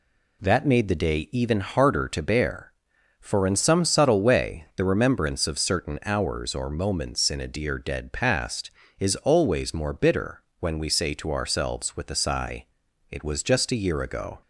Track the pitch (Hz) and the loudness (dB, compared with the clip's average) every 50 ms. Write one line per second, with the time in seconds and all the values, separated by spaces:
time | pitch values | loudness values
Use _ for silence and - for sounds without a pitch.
0 | _ _ _ _ _ _ _ _ - 95 104 131 - 147 127 120 110 98 92 76 | _ _ _ _ _ _ _ _ 2 2 2 4 4 4 4 4 4 2 0 0
1 | 85 80 78 78 76 _ - 123 120 110 113 101 95 - - 127 135 143 98 73 | 2 2 2 0 -2 _ -2 -2 0 2 0 0 0 -2 2 4 4 4 4 2
2 | 65 65 - - 76 - 107 123 101 64 - - - - _ _ _ _ _ _ | -2 -2 -4 -4 -2 0 2 2 2 0 -2 -8 -16 -20 _ _ _ _ _ _
3 | _ _ _ _ - - - 101 95 95 98 - - - 160 180 170 - - - | _ _ _ _ -6 -2 0 2 4 2 2 2 4 4 4 4 4 2 4 4
4 | 147 131 110 98 98 123 127 87 60 52 - 82 - _ _ - 95 95 95 104 | 6 6 4 4 6 4 4 4 2 -2 -6 -12 -16 _ _ -2 0 2 2 4
5 | 120 135 131 95 80 73 69 - - 85 73 - - - 98 82 - - 73 73 | 4 2 2 2 0 -2 0 -2 -2 -2 -2 -4 -2 0 0 -2 -2 -6 -8 -6
6 | - 104 104 104 98 73 58 60 60 64 - 69 65 69 73 80 92 104 98 80 | -4 -2 0 0 0 -2 -2 -4 -6 -6 -4 -4 -4 -4 -2 -2 0 0 0 -2
7 | 65 62 58 - - - 78 69 65 64 65 78 76 76 69 64 - - 69 64 | -4 -4 -2 -2 -2 0 0 -4 -6 -6 -6 -6 -4 -4 -4 -4 -4 -4 -4 -4
8 | 62 64 - - 117 127 104 69 58 - - - - - _ _ - _ _ - | -6 -8 -6 -2 0 0 0 0 -4 -6 -8 -10 -10 -14 _ _ -20 _ _ -4
9 | 98 98 92 - - 131 156 175 165 107 80 69 65 - - 82 76 73 71 - | -2 -2 -2 0 2 2 4 4 4 2 0 -2 -2 -4 -4 -4 -4 -4 -2 2
10 | - 160 165 - 52 - - - _ _ _ _ - 85 80 78 78 76 - - | 2 2 2 0 -4 -6 -12 -16 _ _ _ _ -4 -4 -2 -2 -2 0 0 0
11 | 87 76 73 - - 80 73 67 62 - - 85 71 62 62 62 - - - - | 0 -2 -4 -4 -4 -4 -2 -2 -2 -2 -2 -2 -2 -2 -4 -4 -6 -8 -8 -8
12 | - - 67 - - - 71 65 64 58 60 58 - _ _ _ _ _ _ _ | -10 -6 -4 -2 -2 0 -2 -2 -4 -6 -8 -10 -14 _ _ _ _ _ _ _
13 | _ _ - - - 78 76 - - - 127 123 - - 127 113 98 90 80 69 | _ _ -12 -8 -6 -4 -4 -4 0 0 2 2 2 -2 -2 -2 0 0 0 -2
14 | 65 65 - 55 50 50 - - _ | -4 -4 -6 -8 -8 -8 -12 -14 _